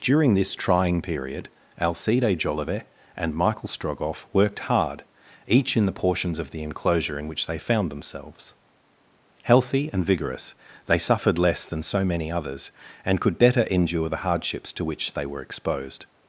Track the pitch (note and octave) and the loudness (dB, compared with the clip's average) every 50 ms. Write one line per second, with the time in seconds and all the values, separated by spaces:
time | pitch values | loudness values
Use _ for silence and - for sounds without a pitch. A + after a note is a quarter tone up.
0 | - B2+ C#3 D#3 D#3+ C3 G2+ F#2+ F#2+ - - - - - F#2 F2+ F#2 F2+ F2 E2+ | 2 2 4 4 6 6 4 4 2 0 -2 -4 2 2 4 4 4 2 0 0
1 | - F#2 E2 C#2 C2 C2 C#2 E2 - - _ _ _ _ _ - F2 E2+ E2+ - | -2 -4 -6 -4 -4 -6 -8 -10 -10 -12 _ _ _ _ _ -2 -2 0 0 0
2 | - - A2+ B2+ B2 A2 F#2+ D#2 - D#2+ D2 D2+ D2 D2+ F#2+ - - _ _ _ | 0 0 2 2 2 0 0 0 -2 -2 -2 -2 -4 -4 -4 -6 -6 _ _ _
3 | _ _ _ - E2+ E2 D2+ D#2+ F2 G#2 A2+ - - - - - - D#2+ D2 - | _ _ _ -6 -4 -4 0 0 0 0 0 -2 -8 -10 -8 -6 -6 -6 -4 -4
4 | D#2 D#2 D#2 - - _ - G2 G2+ G#2 G2+ - - - B2+ G#2+ E2 C#2+ D2 D2+ | -4 -6 -6 -8 -12 _ 2 2 2 2 0 -8 -4 0 2 2 2 0 -4 -10
5 | - _ _ _ _ - - - _ - G#2 C3+ B2+ - - A#2 G#2 F#2+ F2+ - | -16 _ _ _ _ -20 -20 -20 _ 4 4 4 4 4 2 2 2 2 0 0
6 | - F#2 F2+ - - F2 E2 D#2+ D#2 D#2 - D#2+ D#2 D2+ D2 - - F#2 E2+ E2+ | 0 0 0 0 -2 -4 -4 -4 -6 -8 -8 -8 -8 -8 -10 -2 0 2 2 2
7 | D#2 D#2 D2+ C#2+ D2+ D#2 D#2 - - - E2 E2 - - A#2 A2 G2 D#2 D2 D2 | 0 -2 -6 -6 -6 -6 -6 -6 -6 -6 -6 -8 -2 0 0 0 0 -2 -4 -8
8 | - - - C#2+ C#2+ D2+ D#2+ - - - _ _ _ _ _ _ _ _ _ _ | -10 -10 -12 -12 -14 -14 -18 -16 -18 -18 _ _ _ _ _ _ _ _ _ _
9 | _ _ _ _ _ _ _ _ - - A#2+ C3 B2+ - - C3+ D3 - - F#2+ | _ _ _ _ _ _ _ _ 4 6 6 6 6 2 -2 -2 -2 0 -2 -2
10 | E2+ F2+ F#2+ - D#2 C2 B1+ - - - - _ - - - - _ - E2+ F2 | 2 2 2 2 0 -6 -6 -6 -8 -12 -12 _ -20 -20 -20 -20 _ 0 2 2
11 | - - A#2+ G#2 - A2 F2 D#2+ F2 F2 E2+ - - - - D#2+ E2 - - G2 | 4 2 2 4 4 2 4 4 2 2 2 0 -6 -6 -6 -6 -4 -2 -2 0
12 | G2 F#2 F2 E2 D#2+ D#2 E2+ F2 D2+ C#2 C#2 C#2 - - _ _ - - - - | 0 0 0 -2 -2 -2 -4 -4 -4 -6 -8 -8 -8 -10 _ _ -20 -20 -20 -8
13 | - F#2+ G2 F#2 - - E2+ - A#2+ B2 B2 B2+ A2 - F#2+ F2+ F2 D#2+ E2+ E2 | -2 0 0 2 2 0 4 6 4 6 6 4 2 2 2 2 2 2 0 -2
14 | D#2+ D#2+ D#2 D2+ - F#2 F2 E2 D#2+ - - C#2 - - - - F2 D#2 D#2+ - | -2 -2 -4 -4 0 -2 -2 0 -2 -4 -6 -6 -10 -10 -6 -4 -4 -4 -2 -4
15 | - - - D2+ C#2+ C#2+ C#2+ C#2 C2+ _ - - _ E2 D#2 C#2 C2+ C2+ - - | -6 -6 -4 -6 -6 -6 -8 -10 -10 _ -12 -6 _ -2 -2 -2 -4 -8 -12 -14
16 | - _ _ _ _ | -14 _ _ _ _